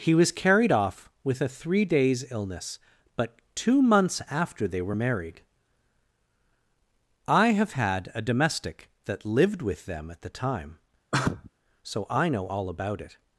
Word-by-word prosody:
He 165 -1 +4
was 170 +1 +6
carried 195 +6 +5
off 100 -3 0
with 135 +1 -1
a 140 - -1
three 170 +11 0
days' 135 -7 +2
illness, 100 -7 -7 0.4
but - - -4 0.2
two 265 +5 +4
months 205 -7 +5
after 170 -11 -2
they 95 -2 -4
were 100 +3 -4
married. 105 -7 -3 1.9
I 205 +10 +6
have 220 -2 +2
had 95 -8 -1
a 110 - -4
domestic 125 +7 -1 0.2
that - - -6
lived 145 - +2
with - - -5
them 80 -4 -9
at 85 0 -17
the - - -11
time, 100 - -6 1.1
so 100 - -6
I 170 +4 +2
know 105 - -2
all 95 0 -5
about 95 +3 -6
it. - - -17
130 Hz, 150 wpm, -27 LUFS, -, 1.9 s, was